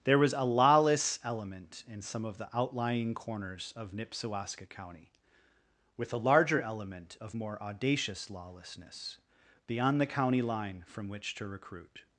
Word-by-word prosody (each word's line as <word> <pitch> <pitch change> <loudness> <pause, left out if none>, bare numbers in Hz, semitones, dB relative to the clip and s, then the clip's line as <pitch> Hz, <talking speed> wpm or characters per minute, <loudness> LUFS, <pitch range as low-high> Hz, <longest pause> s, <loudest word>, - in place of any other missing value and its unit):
There 135 +1 +7
was 145 -1 +5
a 135 - 0
lawless 150 +5 +6
element 95 -8 -8
in 105 -3 -12
some 110 +3 -6
of 110 -3 -9
the - - -8
outlying 120 -2 -1
corners 95 -6 -8
of 110 -4 -11
Nipsiwaska 105 -3 -7
County, 90 -4 -16 0.8
with 120 0 -6
a 120 - -2
larger 150 +6 +6
element 95 -6 -9
of 110 0 -12
more 105 -2 -7
audacious 105 +1 -2
lawlessness 90 -2 -12 0.5
beyond 130 +5 +2
the 145 - +4
county 130 -2 +2
line 105 -6 -5
from 100 -3 -10
which 105 0 -7
to 105 - -8
recruit. 100 -1 -14
110 Hz, 150 wpm, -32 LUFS, 100-125 Hz, 0.8 s, There